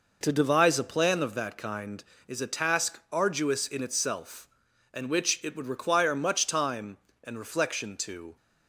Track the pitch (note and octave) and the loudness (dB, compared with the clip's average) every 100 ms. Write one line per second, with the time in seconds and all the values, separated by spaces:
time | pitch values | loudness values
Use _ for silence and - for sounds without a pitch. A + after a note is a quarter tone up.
0 | _ _ D3+ C#3+ C#3 D3 E3+ C#3 B2 D#3+ | _ _ 0 2 4 8 6 6 -2 2
1 | E3+ F3+ C3 A2 G#2+ - A2+ G#2 G#2 G#2 | 2 2 0 -4 -6 -8 -6 -6 -8 -12
2 | - - - B2+ C3 - D#3+ E3 E3 - | -16 -20 -12 -8 -6 -2 0 2 0 -6
3 | _ D#3 G3 D3 D3 C3+ - C#3 B2 - | _ 0 0 2 0 0 -2 -4 -4 -2
4 | C#3 F#2+ D#2+ - - _ _ _ _ C3 | -2 -4 -8 -18 -20 _ _ _ _ -10
5 | B2+ E3 F3 - D#3 D#3 C3 B2+ - E3+ | -2 0 2 -2 -4 -8 -8 -4 4 4
6 | E3+ C#3 E3 G3 - D#3+ C#3+ A#2+ G#2 G2 | 4 2 0 0 0 2 0 -2 -8 -14
7 | _ _ - A2+ G#2+ E3 E3+ - A2 F#2+ | _ _ -12 -12 -4 0 0 -2 -8 -8
8 | - F2+ E2+ D#2+ _ _ | -8 -8 -14 -18 _ _